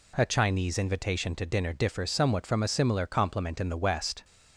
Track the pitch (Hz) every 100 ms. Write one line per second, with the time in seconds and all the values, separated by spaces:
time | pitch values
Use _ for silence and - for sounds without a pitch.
0 | _ - 123 - 104 95 90 85 95 95
1 | - 90 95 85 85 104 87 82 104 -
2 | 90 - 143 98 - 110 107 - 131 98
3 | 90 - 95 107 85 80 92 85 95 80
4 | - - - - _